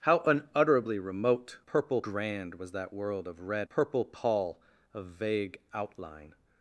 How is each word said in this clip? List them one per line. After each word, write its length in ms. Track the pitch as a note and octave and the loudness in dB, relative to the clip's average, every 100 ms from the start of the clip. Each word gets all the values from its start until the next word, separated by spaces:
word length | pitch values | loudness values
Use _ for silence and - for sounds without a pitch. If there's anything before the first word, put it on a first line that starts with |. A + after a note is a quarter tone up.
How 120 | - E3+ | 4 4
unutterably 760 | - D3 - D3 D#3 C3 A2 G#2 | 4 2 0 2 6 4 4 -4
remote, 640 | F#2 F#2+ A#2 B2 B2 - | -4 0 2 2 -2 -20
purple, 360 | - D3+ - B2 | -2 0 2 -2
grand 540 | G#2 G2+ G#2+ G2+ F2+ | -2 -4 -2 -4 -8
was 160 | E2+ F#2 | -10 -10
that 240 | F#2+ F#2 | -8 -8
world 320 | G2+ G2+ G2 F2+ | -6 -4 -4 -8
of 140 | E2 | -10
red 280 | F#2 G#2 G2+ | -4 -4 -2
purple 360 | - D3 C3 | 0 0 0
pall, 560 | G#2+ - A#2+ G#2+ F2+ - _ _ _ | -2 -2 2 2 0 -6 _ _ _
of 120 | G#2+ F#2 | -12 -12
vague 540 | F2 G#2+ G#2+ G2 - _ | -6 -2 0 -2 -10 _
outline! 600 | G#2+ G#2 - E2+ D#2 D2+ _ _ _ | -8 -8 -8 -14 -14 -20 _ _ _